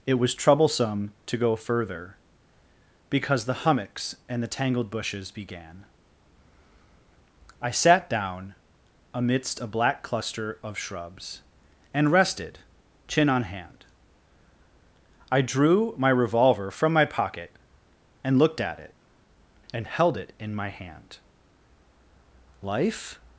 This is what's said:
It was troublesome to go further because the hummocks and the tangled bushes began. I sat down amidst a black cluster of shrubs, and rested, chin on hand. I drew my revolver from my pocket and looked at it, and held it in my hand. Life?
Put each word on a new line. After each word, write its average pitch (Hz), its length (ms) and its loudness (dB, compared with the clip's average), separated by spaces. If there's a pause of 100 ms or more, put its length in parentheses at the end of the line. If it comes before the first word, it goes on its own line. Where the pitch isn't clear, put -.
It 131 80 4
was 123 180 2
troublesome 120 760 2 (160)
to - 100 -4
go 113 180 2
further 101 600 -6 (920)
because 131 340 0
the 127 160 -4
hummocks - 540 -2 (120)
and 120 140 -4
the 117 60 -4
tangled 123 420 -2
bushes 101 420 -8
began. 90 540 -16 (1800)
I 123 80 -4
sat 170 400 4
down 98 460 -4 (580)
amidst 123 480 0
a 120 60 -6
black 113 340 0
cluster 110 640 -6
of 107 140 -10
shrubs, 90 640 -12 (520)
and 147 180 4
rested, 160 480 0 (500)
chin 151 180 4
on 127 160 4
hand. 90 420 -12 (1400)
I 135 120 4
drew 156 560 2
my 131 120 2
revolver 117 640 4
from 160 220 0
my 160 100 6
pocket 95 480 -4 (720)
and 131 160 4
looked 156 220 2
at 85 180 -6
it, 76 160 -20 (800)
and 117 120 -6
held 160 300 0
it 98 240 -12
in 107 140 -8
my 101 160 -6
hand. 85 480 -18 (1400)
Life? 117 580 -4 (180)